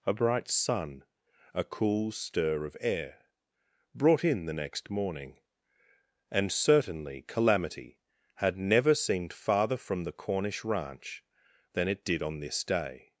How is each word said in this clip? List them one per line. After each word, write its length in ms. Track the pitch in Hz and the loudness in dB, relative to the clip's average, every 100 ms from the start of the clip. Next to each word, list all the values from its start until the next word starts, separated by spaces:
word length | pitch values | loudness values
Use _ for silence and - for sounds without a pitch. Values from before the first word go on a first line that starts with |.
A 80 | - | -2
bright 340 | 101 117 120 - | 2 2 2 0
sun, 540 | - - 113 78 69 _ _ _ _ - | -2 0 -2 -2 -10 _ _ _ _ -8
a 100 | 90 | -6
cool 480 | 87 - 107 104 110 | -4 0 0 2 -2
stir 540 | - - 90 80 78 | -6 -4 0 0 0
of 120 | 76 - | -4 -4
air, 460 | 120 90 69 - _ _ _ _ _ _ _ | -2 -2 -4 -14 _ _ _ _ _ _ _
brought 300 | 120 147 160 | 2 4 4
in 220 | 170 110 | 2 0
the 80 | 80 | -2
next 360 | 78 73 - - | -4 -4 -8 -6
morning, 500 | 101 98 76 67 - _ _ _ _ _ _ _ _ _ | -4 -2 -4 -12 -16 _ _ _ _ _ _ _ _ _
and 200 | - 98 | 0 0
certainly 720 | - - 151 117 80 73 67 - | 0 6 6 4 -6 -8 -10 -6
calamity 720 | - 113 101 80 - 60 _ _ _ _ | 2 4 4 0 -8 -16 _ _ _ _
had 220 | - 95 92 | -2 0 0
never 380 | 98 113 139 | 4 4 6
seemed 380 | 147 - 92 87 | 2 2 -2 -2
farther 440 | - - 101 110 127 | -6 0 2 2 -2
from 260 | - 92 | -4 -4
the 80 | 82 | -4
Cornish 520 | - - 95 101 - | -6 -4 -2 -2 -4
ranch 600 | 110 104 71 67 - - _ _ _ _ _ | -2 -2 -4 -10 -14 -16 _ _ _ _ _
than 140 | - 90 | -2 -2
it 160 | 98 | -2
did 180 | - 85 | -2 -2
on 160 | 78 78 | -2 -6
this 240 | 73 - | -6 -8
day. 460 | - 90 71 65 - _ | -2 -2 -2 -10 -20 _